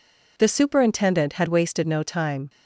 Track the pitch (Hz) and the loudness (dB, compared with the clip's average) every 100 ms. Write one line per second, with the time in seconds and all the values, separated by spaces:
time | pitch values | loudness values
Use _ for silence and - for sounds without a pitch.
0 | _ _ _ _ 220 - 285 285 240 - | _ _ _ _ 0 2 2 4 2 2
1 | 196 175 147 - 165 170 170 - 160 156 | 0 2 0 -2 0 0 0 -2 -2 -2
2 | 156 175 156 139 139 _ | -4 -4 -4 -4 -10 _